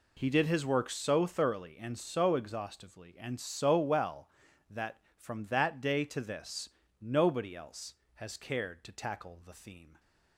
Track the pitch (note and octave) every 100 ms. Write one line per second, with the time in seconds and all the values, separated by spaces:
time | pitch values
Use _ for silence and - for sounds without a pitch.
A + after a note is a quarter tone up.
0 | _ - C3 D3 D#3 E3 C#3 C3 A#2+ -
1 | - D3 F3 - C#3 G2+ F2 E2 A#2 A#2
2 | - E3 F3+ D3 G#2+ A2 G2+ - F#2+ F#2+
3 | F2 - A#2+ B2 - - C#3+ E3+ C#3+ D3+
4 | G2+ C#2+ - _ _ _ _ G#2 A2+ -
5 | _ _ - A2+ G2+ B2 D#3 C#3+ C#3 C#3+
6 | D3 C#3+ G#2+ F2+ - - - _ _ _
7 | A2 C#3 F3 B2+ G2+ F2 D2 - - _
8 | _ - G#2+ - - C3 G2 E2 - -
9 | A#2+ G2+ F2+ E2+ F2 F2 - F2+ D#2 D#2
10 | _ _ _